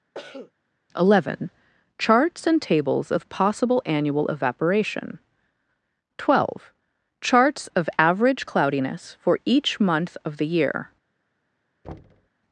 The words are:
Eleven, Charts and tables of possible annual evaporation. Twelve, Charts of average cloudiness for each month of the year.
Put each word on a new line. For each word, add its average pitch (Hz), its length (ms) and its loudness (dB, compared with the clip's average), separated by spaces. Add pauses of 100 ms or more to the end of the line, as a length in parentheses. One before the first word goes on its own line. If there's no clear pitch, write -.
(960)
Eleven, 185 540 0 (460)
Charts 254 500 2
and 330 140 2
tables 139 500 0
of 156 180 -4
possible 233 560 0
annual 147 420 0
evaporation. 160 920 -4 (960)
Twelve, - 540 -2 (500)
Charts 254 540 2
of 170 220 0
average 202 500 2
cloudiness 143 760 -2
for - 260 0
each 254 340 0
month 175 460 0
of 147 120 -8
the 151 100 -2
year. 160 440 -2 (1600)